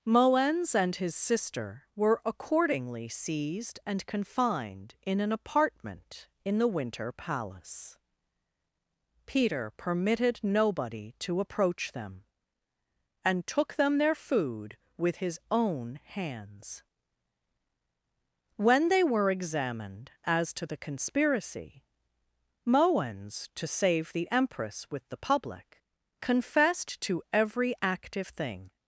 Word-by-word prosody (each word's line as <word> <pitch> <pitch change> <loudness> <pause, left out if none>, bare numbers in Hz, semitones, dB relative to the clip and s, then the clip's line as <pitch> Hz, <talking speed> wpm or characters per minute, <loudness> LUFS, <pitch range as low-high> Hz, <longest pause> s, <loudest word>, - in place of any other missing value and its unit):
Moens 260 +8 +5
and 185 -4 +3
his 180 -4 -3
sister 125 - -1
were 215 +2 +3
accordingly 215 - 0
seized 155 - -4
and 200 -2 -3
confined 190 - -2
in 195 0 0
an 205 +1 0
apartment 295 +8 -2 0.2
in 200 +2 0
the 235 +2 +4
winter 120 - -4
palace. 95 - -8 1.3
Peter 155 - +1
permitted 225 +8 +1
nobody 185 - 0
to 180 0 -2
approach 195 -2 0
them, 100 -6 -11 1.0
and 185 -1 +2
took 295 0 -1
them 285 -1 +3
their 305 +2 +4
food 115 - -2 0.2
with 175 0 0
his 175 -3 -4
own 155 - 0
hands. 110 - -9 1.7
When 250 +10 +6
they 375 0 +6
were 215 - +3
examined 130 - -4
as 165 0 +1
to 170 - -5
the 155 -1 -8
conspiracy, 200 - -1 0.8
Moens, 190 - +2
to 165 - -5
save 165 -1 +2
the 170 0 -2
empress 235 - -1
with 145 -3 -8
the - - -10
public, 280 +1 -2 0.4
confessed 300 - +3
to 180 -5 -1
every 240 +3 +2
active 190 0 -2
thing. 100 - -8
185 Hz, 110 wpm, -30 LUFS, -, 1.7 s, When